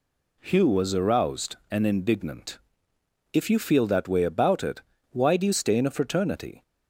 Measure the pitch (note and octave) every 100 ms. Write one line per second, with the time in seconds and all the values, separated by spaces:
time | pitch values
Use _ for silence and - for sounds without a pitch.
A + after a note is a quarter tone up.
0 | _ _ _ _ - F3+ E3+ F#2+ F#2+ F#2+
1 | F#2+ A#2+ D#2+ C2+ - - _ G#2 G#2+ G2+
2 | F#2 G#2+ D#2+ B1 - - _ _ _ _
3 | _ _ _ D#3 - A3 - D3 A2 F#2+
4 | F2+ F#2 F2 D#2+ D3 G3 D#2 - _ _
5 | _ B2+ C3+ F3+ G3+ F#3+ - A2 C3+ -
6 | C3 E3+ F#3+ D#2+ A#1+ - _ _